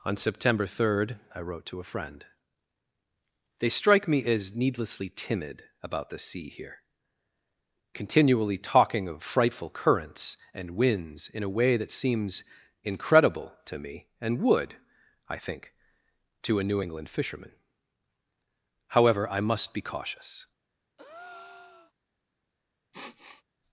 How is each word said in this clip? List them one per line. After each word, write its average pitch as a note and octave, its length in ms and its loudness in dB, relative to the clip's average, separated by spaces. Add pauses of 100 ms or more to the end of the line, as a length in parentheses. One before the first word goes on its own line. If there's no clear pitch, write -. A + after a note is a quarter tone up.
On G2 140 -2
September G#2+ 480 2
third, G#2+ 540 0 (160)
I F2+ 60 -8
wrote E2+ 260 -8
to F#2 120 -8
a F2 40 -10
friend: D2 420 -10 (1300)
"They A#2+ 100 0
strike G3+ 380 4
me C#3+ 180 2
as G#2 300 0
needlessly A#2+ 600 -2
timid D#2 500 -4 (180)
about - 260 -6
the - 80 -10
sea D#2 320 -8
here, - 300 -14 (1120)
continually A2 640 4
talking A2 500 4
of D#2 140 -8
frightful A#2+ 480 2
currents - 680 0 (180)
and F2 200 -8
winds F#2+ 540 0
in A2 140 -6
a G2 120 -4
way A#2+ 220 4
that G#2 140 -4
seems A2 520 -2 (380)
incredible G2 760 2 (100)
to - 120 -8
me D2 300 -12 (120)
and A#2 220 -2
would, C#3+ 360 2 (520)
I D#2 80 -6
think, - 340 -10 (680)
to A2 160 0
a G2 60 0
New G2+ 180 0
England D#2+ 300 -8
fisherman. - 420 -6 (1400)
However, A2 400 4
I G2 140 -2
must G#2+ 320 -2
be G#2 80 -4
cautious. - 640 -12 (3250)